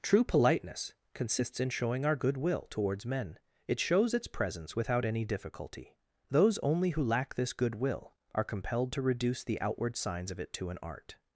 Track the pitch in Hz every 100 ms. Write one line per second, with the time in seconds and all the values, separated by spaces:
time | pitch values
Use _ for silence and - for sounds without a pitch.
0 | - 208 247 156 123 165 90 - - _
1 | _ - 117 - 120 - 127 - 120 127
2 | 147 143 131 139 160 151 - 113 101 98
3 | 113 135 92 - _ _ - 123 - 175
4 | 233 240 - - 95 85 80 - 117 123
5 | 117 113 107 101 78 - 78 - - _
6 | _ _ _ 139 214 202 143 165 185 160
7 | 123 117 131 - 123 - 120 110 131 104
8 | - _ _ - 110 104 - 117 127 131
9 | 131 120 120 123 - 107 104 - 120 -
10 | 107 87 92 92 - - 90 87 82 78
11 | - - _